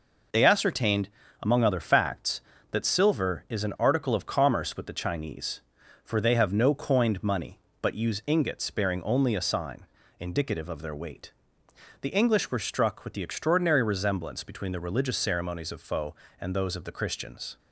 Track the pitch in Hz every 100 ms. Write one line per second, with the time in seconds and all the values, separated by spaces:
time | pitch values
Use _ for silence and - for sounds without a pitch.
0 | _ _ _ 113 139 202 190 - 107 101
1 | 101 _ - _ 104 123 113 92 - 135
2 | 80 58 - - _ - _ 107 - -
3 | 208 139 95 85 - 110 104 - 120 156
4 | 139 107 - - 139 98 78 - - -
5 | 101 82 78 55 - - _ _ - -
6 | - 110 113 117 98 101 127 143 - 131
7 | 117 98 104 95 69 - _ _ 101 -
8 | 113 104 - 160 113 - - - 95 90
9 | - 127 131 101 - 98 76 57 - _
10 | _ _ 92 90 139 87 78 78 78 73
11 | 82 67 - _ _ _ _ _ - -
12 | 139 190 233 214 - 120 - - 113 -
13 | 110 104 90 - 156 180 175 147 110 95
14 | 101 98 80 64 - - 98 92 87 107
15 | 135 - - 87 87 85 80 78 - 85
16 | 76 - - _ 92 92 95 87 - -
17 | 98 - 57 60 - - _